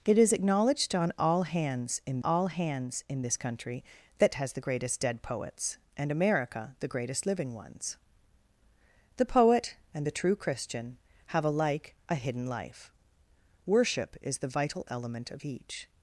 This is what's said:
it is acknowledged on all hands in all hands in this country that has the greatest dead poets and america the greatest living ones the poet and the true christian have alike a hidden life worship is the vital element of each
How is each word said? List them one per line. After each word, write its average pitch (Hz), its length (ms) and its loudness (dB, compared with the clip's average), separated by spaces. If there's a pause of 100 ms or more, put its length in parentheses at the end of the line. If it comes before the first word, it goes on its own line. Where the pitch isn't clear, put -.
it 208 120 6
is 226 160 8
acknowledged 202 600 2
on 175 220 2
all 170 260 4
hands 147 600 -2
in 131 180 -2
all 170 260 2
hands 147 600 -4
in 135 140 -4
this 120 160 -2
country 120 460 -6 (360)
that - 160 6
has 135 180 -4
the - 80 -6
greatest 127 400 -4
dead 120 220 -2
poets - 560 -8 (180)
and 143 140 -2
america 147 720 0
the 147 80 -4
greatest 123 380 -4
living 170 280 -2
ones - 420 -10 (1200)
the 254 100 2
poet 240 500 6 (180)
and 147 120 -4
the 147 60 0
true 185 240 2
christian 123 600 -6 (300)
have 160 180 0
alike 151 500 0 (140)
a 170 60 0
hidden 123 320 -4
life - 460 -8 (760)
worship 208 560 2
is 139 160 -4
the 143 80 -4
vital 147 420 -2
element 120 420 -6
of - 140 -12
each - 440 -10 (140)